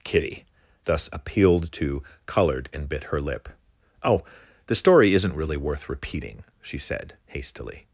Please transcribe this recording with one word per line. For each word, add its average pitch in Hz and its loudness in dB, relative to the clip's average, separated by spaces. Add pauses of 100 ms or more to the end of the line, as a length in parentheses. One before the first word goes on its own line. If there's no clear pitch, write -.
"Kitty," - -4 (400)
thus 82 0
appealed 87 2
to, 69 -6 (240)
colored 69 0
and 71 -8
bit 71 -6
her 76 -4
lip. 71 -8 (540)
"Oh, - 2 (440)
the 117 0
story 131 8
isn't 92 2
really 76 -4
worth 73 -6
repeating," - -10 (180)
she - -12
said, - -6 (140)
hastily. - -12